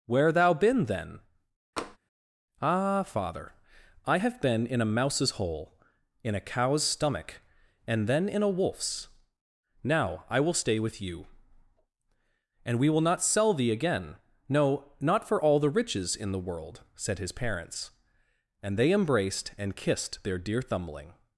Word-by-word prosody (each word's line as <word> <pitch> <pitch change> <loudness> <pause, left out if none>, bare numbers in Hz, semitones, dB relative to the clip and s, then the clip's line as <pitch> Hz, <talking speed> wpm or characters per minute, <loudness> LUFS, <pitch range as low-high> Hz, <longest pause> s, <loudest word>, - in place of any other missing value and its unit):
"Where 140 +7 +5
thou 175 +1 +6
been, 215 - +4
then?" 95 -5 -6 1.4
"Ah, 190 +5 +2
father, 110 - -6 0.5
I 160 +5 +4
have 245 +6 -1
been 120 -3 +2
in 120 -1 -1
a 110 -1 +1
mouse's 135 +3 +2
hole, 85 -6 -7 0.4
in 110 - -2
a 100 - -3
cow's 130 +8 +1
stomach, 150 -2 -1 0.4
and 110 -2 -1
then 155 +10 +2
in 205 0 -1
a 205 - +3
wolf's; 190 -1 -2 0.7
now - - 0
I 125 +3 +2
will 170 +5 +2
stay 110 -7 +2
with 110 0 -4
you." 90 -4 -9 1.4
"And 120 0 -1
we 145 +3 +5
will 160 +1 +3
not 170 +2 +2
sell 215 0 +5
thee 120 - +1
again, 110 - -2 0.3
no, 140 0 +2
not 175 +10 +1
for 210 -2 +2
all 150 -1 +5
the 150 0 +3
riches 230 - -1
in 100 -2 -6
the 95 -1 -5
world," 85 -3 -9
said - - -4
his - - -5
parents, - - -6 0.7
and 100 -1 -5
they 155 - +5
embraced 130 - +1
and 100 -2 -6
kissed - - -3
their 90 - -3
dear 110 +7 -3
Thumbling. 85 - -7
135 Hz, 155 wpm, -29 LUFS, 105-175 Hz, 1.4 s, thou